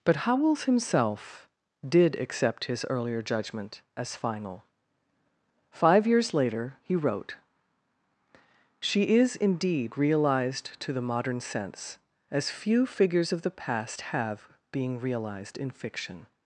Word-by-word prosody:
But 170 +6 +3
Howells 290 +5 +3
himself 225 - 0 0.4
did 170 +4 +6
accept 120 -2 -1
his 125 -3 -4
earlier 120 -3 -2
judgment 110 -1 -5
as 125 +1 -6
final. 105 -6 -6 1.1
Five 190 +7 +6
years 235 -2 +4
later 125 -2 -1
he 185 - -1
wrote: 150 -6 -2 1.4
"She 205 +1 +3
is 245 +1 +5
indeed 175 - 0
realized 140 -3 +1
to - - -5
the 130 -3 -3
modern 125 +1 -2
sense 120 - -8 0.3
as 140 0 0
few 230 +4 +2
figures 175 -8 +2
of 175 -2 -2
the 185 - -1
past 120 -8 -5
have 110 -3 -4 0.2
being 130 -2 -3
realized 110 -6 -6
in 135 - -5
fiction." - - -9
135 Hz, 125 wpm, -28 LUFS, 120-185 Hz, 1.4 s, did